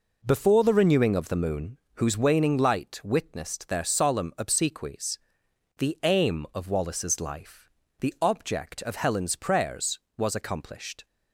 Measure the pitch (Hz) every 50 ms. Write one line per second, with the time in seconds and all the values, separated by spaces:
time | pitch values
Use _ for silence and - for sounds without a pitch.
0 | _ _ _ _ - 120 135 - - 202 208 226 226 233 220 208 202 180 151 135
1 | 123 110 101 90 82 - - 87 85 80 78 73 76 98 127 _ _ _ _ -
2 | 117 117 101 107 123 143 156 160 156 151 147 131 135 127 113 90 - _ - -
3 | - 101 117 165 - _ - 82 78 - - - - - 92 87 82 - - -
4 | 160 147 131 110 87 82 - - 110 - - - 170 151 - - - 71 - _
5 | - - - _ _ _ _ _ _ _ _ _ _ _ _ - 131 143 160 _
6 | - 165 190 196 175 117 82 78 76 - - 92 87 92 98 95 87 85 82 -
7 | - 87 82 - 87 73 73 82 - - - - _ _ _ _ _ _ _ _
8 | - 139 - _ 160 180 220 - - - 104 78 - - - - - 117 - -
9 | - 143 110 98 90 87 - _ - - 190 170 101 69 62 - - - - -
10 | _ _ _ - 110 107 - 104 - - 95 78 - - - - - - - -
11 | - _ _ _ _ _